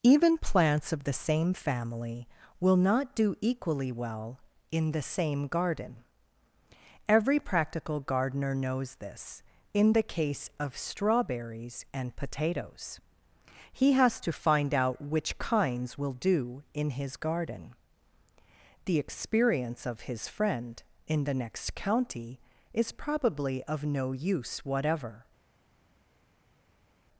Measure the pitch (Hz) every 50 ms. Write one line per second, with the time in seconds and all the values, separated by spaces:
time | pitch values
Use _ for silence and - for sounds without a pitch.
0 | - 240 277 294 339 330 330 320 - - - 190 165 151 147 151 - - 165 147
1 | - 147 135 - - - 151 156 165 180 185 - - 151 127 123 117 117 117 117
2 | 120 117 117 120 120 - - - - - _ - 175 185 190 180 180 190 214 254
3 | 285 247 - - 220 208 - - - 226 247 - - 175 151 139 135 127 120 117
4 | 120 113 110 110 110 113 127 - - - _ _ _ _ - 160 160 156 147 156
5 | 139 - - - 170 151 143 143 143 135 - 170 180 180 156 - 107 - 120 113
6 | - _ _ _ _ _ _ _ _ _ _ _ _ _ - - - - - -
7 | - - 214 226 208 254 285 294 - - - 175 151 - - 165 - - 151 147
8 | 139 - 135 127 131 135 131 139 139 139 135 135 135 131 131 131 135 127 - _
9 | 101 101 - - - - - - - - _ _ _ _ - 208 208 220 220 226
10 | 220 - - 170 156 143 139 - - - - - 147 139 - - - - - -
11 | 202 214 226 240 233 160 127 120 117 117 113 113 117 120 - - - - - 135
12 | 127 123 - - - - - - 151 170 175 147 101 - - - - - - -
13 | _ _ _ _ _ _ _ _ _ - - - - - - - 262 277 262 262
14 | 262 240 - - - 170 156 - - 165 151 147 143 139 143 135 127 131 127 -
15 | 143 143 151 156 - - - - - - 240 214 175 135 123 120 123 120 - 143
16 | 143 139 127 123 - 190 185 151 120 123 123 139 147 _ _ 147 151 151 123 135
17 | 139 135 - - - 160 160 170 170 135 113 95 82 95 123 _ _ _ _ _
18 | _ _ _ _ _ _ _ - _ _ - - - - - _ - - 175 147
19 | - - - - - - - 220 240 240 185 131 123 117 120 - - 131 120 -
20 | - - 123 113 - - - - 214 208 151 117 123 120 117 - - _ - -
21 | _ - 160 151 139 143 135 131 120 113 - - - - - - - 196 214 254
22 | 247 - - 120 117 117 131 - - _ _ _ _ _ - 214 233 - - -
23 | - 294 302 302 - 226 151 143 143 135 131 131 - - 156 143 143 147 143 139
24 | 131 131 135 127 147 190 196 143 120 - - - - 135 135 135 135 151 165 156
25 | 131 113 110 117 - _ _ _ _ _ _ _ _ _ _ _ _ _ _ _
26 | _ _ _ _ _ _ _ _ _ _ _ _ _ _ _ _ _ _ _ _
27 | _ _ _